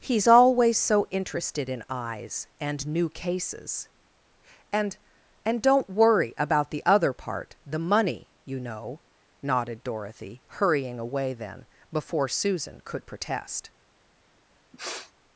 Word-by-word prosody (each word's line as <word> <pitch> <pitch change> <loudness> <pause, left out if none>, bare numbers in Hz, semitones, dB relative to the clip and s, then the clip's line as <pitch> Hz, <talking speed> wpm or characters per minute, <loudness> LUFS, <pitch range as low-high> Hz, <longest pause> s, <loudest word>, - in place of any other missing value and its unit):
He's 230 -6 +1
always 240 -1 +8
so 210 -1 +4
interested 170 -7 -3
in 125 -3 -5
eyes, 120 -4 -6
and 145 -1 -4
new 165 +3 0
cases. 175 +3 -5 0.8
And 205 -2 -1 0.5
and 230 +1 0
don't 270 +2 +5
worry 215 - +4
about 150 -1 +1
the 150 - -5
other 195 -9 +6
part - - -9
the 155 +2 -4
money, 190 +4 +1
you 135 -1 -7
know," 125 +4 -9 0.4
nodded 120 -4 -1
Dorothy, 110 +3 -9
hurrying 140 - 0
away 130 +2 -3
then 110 -6 -12 0.2
before 155 -3 -2
Susan 185 +2 -1
could - - -8
protest. - - -6
155 Hz, 115 wpm, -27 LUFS, 130-205 Hz, 0.8 s, always